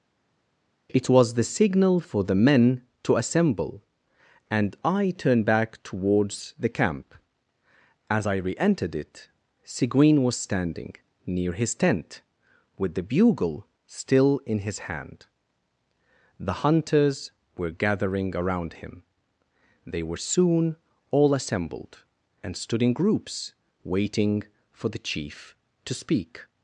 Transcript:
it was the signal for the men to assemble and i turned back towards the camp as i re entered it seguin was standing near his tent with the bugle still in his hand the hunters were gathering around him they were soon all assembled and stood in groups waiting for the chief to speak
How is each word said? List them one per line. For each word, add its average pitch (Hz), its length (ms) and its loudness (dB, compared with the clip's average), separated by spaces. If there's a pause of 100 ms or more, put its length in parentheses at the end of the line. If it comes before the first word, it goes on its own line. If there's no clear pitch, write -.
(920)
it - 160 0
was 123 260 6
the 117 100 2
signal 190 560 2
for 101 240 -2
the 95 100 0
men 123 460 6 (240)
to 131 100 2
assemble 117 680 0 (680)
and 107 340 0
i 190 340 0
turned 120 280 2
back 110 400 0
towards 104 760 -2
the 120 100 -2
camp 78 460 -2 (960)
as 107 180 0
i 98 120 0
re 92 200 -4
entered 156 380 0
it - 340 -10 (360)
seguin 139 580 4
was 123 120 0
standing - 600 -6 (320)
near 90 260 -2
his 113 220 -4
tent - 480 -2 (560)
with 92 160 -4
the 92 80 -2
bugle 131 640 0 (180)
still 135 600 2
in 107 120 -2
his 101 200 -6
hand - 480 -12 (1120)
the 92 260 -4
hunters 147 680 2 (220)
were 85 160 -4
gathering 95 680 -2
around 87 380 -4
him 85 280 -16 (840)
they 85 180 -6
were 82 280 -8
soon 165 460 2 (340)
all 143 240 4
assembled 87 680 -6 (400)
and 90 120 -8
stood - 280 -2
in 123 100 2
groups - 600 -4 (300)
waiting 104 600 -2 (280)
for - 180 -6
the 104 100 -8
chief - 560 -10 (300)
to 131 100 -6
speak - 500 -4 (180)